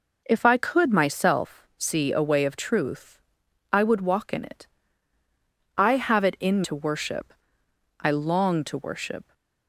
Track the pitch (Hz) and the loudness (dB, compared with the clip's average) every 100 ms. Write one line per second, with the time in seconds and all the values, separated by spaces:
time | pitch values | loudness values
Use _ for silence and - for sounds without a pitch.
0 | _ _ - 226 240 247 - 349 339 196 | _ _ -2 4 4 4 2 2 4 4
1 | 147 - 185 139 - - _ _ - 160 | 2 2 2 2 -2 -12 _ _ -4 -2
2 | 139 - 151 147 143 - - 220 135 - | 0 -2 2 2 0 -4 -2 -2 -2 -8
3 | - _ _ _ _ _ _ 202 214 220 | -16 _ _ _ _ _ _ 0 2 0
4 | 180 190 - - - - - _ _ _ | 0 -2 -2 -8 -8 -18 -20 _ _ _
5 | _ _ _ _ _ _ _ - 202 262 | _ _ _ _ _ _ _ 0 2 2
6 | 240 214 190 - 185 196 175 147 151 151 | 0 2 2 0 -2 0 -2 -4 -4 -4
7 | - - - _ _ _ _ _ _ _ | -6 -8 -10 _ _ _ _ _ _ _
8 | 151 147 151 175 196 165 143 143 - - | -2 0 0 0 0 0 -4 -8 -8 -10
9 | - - - _ _ _ | -10 -12 -14 _ _ _